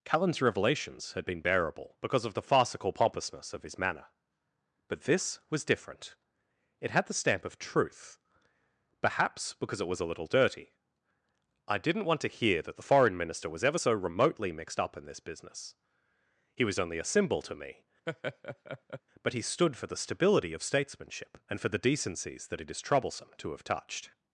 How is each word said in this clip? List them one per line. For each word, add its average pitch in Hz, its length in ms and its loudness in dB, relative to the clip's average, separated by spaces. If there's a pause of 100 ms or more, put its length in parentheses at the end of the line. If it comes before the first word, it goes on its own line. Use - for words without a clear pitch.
Callan's 170 380 2
revelations 101 720 2
had 87 120 -4
been 85 160 -4
bearable, 87 600 2
because 113 240 0
of 113 80 -4
the 113 80 -2
farcical 120 520 2
pompousness - 600 0
of - 100 -10
his 82 140 -12
manner. 90 280 -2 (840)
But - 160 -6
this - 360 0 (100)
was 151 160 -4
different, - 500 -4 (640)
it 117 120 -4
had 175 140 2
the - 80 -10
stamp - 320 0
of - 140 -8
truth, - 580 -2 (840)
perhaps - 540 0
because - 260 -6
it 92 80 -2
was 90 120 -4
a 90 60 0
little 82 200 -6
dirty. - 440 2 (1000)
I 104 100 0
didn't 175 280 0
want 165 160 2
to - 60 -2
hear 98 360 2
that - 120 -10
the - 80 -16
Foreign 123 360 8
Minister 82 320 -4
was 80 160 -4
ever 151 140 2
so 139 160 2
remotely 98 600 2
mixed 80 260 -8
up 92 180 -2
in 73 100 -14
this 71 140 -14
business. - 540 -14 (800)
He - 100 0
was 98 140 0
only 85 200 -2
a 80 60 -6
symbol 143 380 2
to - 140 -10
me, 71 300 -14 (1400)
but - 120 -2
he 117 80 -2
stood 160 340 0
for - 100 -8
the 85 120 -8
stability 120 560 2
of 82 80 -8
statesmanship - 760 -4 (100)
and 101 120 -4
for - 80 -2
the 104 100 -2
decencies 90 680 -2
that 78 120 -6
it 76 100 -12
is 76 100 -8
troublesome 117 580 0
to 90 120 -8
have 71 140 -10
touched. - 460 -6 (220)